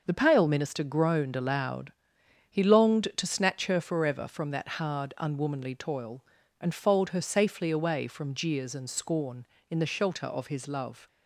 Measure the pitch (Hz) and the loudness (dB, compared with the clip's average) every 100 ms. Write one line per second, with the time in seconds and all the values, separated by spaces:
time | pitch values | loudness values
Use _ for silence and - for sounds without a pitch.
0 | - 175 302 285 156 147 147 - 147 151 | -4 2 6 6 6 2 0 -4 -2 2
1 | 160 165 135 127 127 139 131 127 131 _ | 2 2 0 -2 -2 -2 -2 -6 -10 _
2 | _ _ _ _ _ - 196 214 220 220 | _ _ _ _ _ 0 6 8 8 4
3 | 208 - 185 - 190 - - 180 - 170 | 0 -6 -6 0 0 0 -2 -2 0 0
4 | 156 135 151 - 147 139 - - 156 143 | 0 -2 -8 -6 -6 -6 -6 -6 -4 -4
5 | 135 - 156 143 147 139 131 127 - 139 | -6 -6 -4 -2 -2 -4 -8 -8 -6 -6
6 | 113 127 _ _ _ _ 175 - 208 196 | -6 -14 _ _ _ _ -4 0 4 4
7 | 185 185 - 202 208 - 165 156 165 151 | 2 -2 0 2 2 0 -2 0 0 -2
8 | 120 - 143 131 165 143 131 135 127 - | -4 -6 -8 -4 -2 -2 -4 -8 -8 -8
9 | - 160 139 123 117 _ _ 165 156 - | -2 -2 -2 -10 -16 _ _ -2 -2 0
10 | 196 165 135 135 - 143 143 143 123 117 | -2 -2 -6 -6 -6 -8 -6 -6 -6 -12
11 | - _ | -20 _